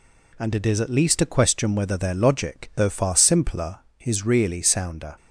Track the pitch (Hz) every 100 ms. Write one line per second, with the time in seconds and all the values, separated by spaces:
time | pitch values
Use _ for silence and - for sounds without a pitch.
0 | _ _ _ - 113 107 110 104 113 127
1 | 165 - 165 - 117 - 110 104 98 95
2 | 95 92 120 139 73 - - - 104 -
3 | 95 90 - 170 147 87 82 98 _ _
4 | 123 98 104 120 101 87 80 104 90 80
5 | 76 - _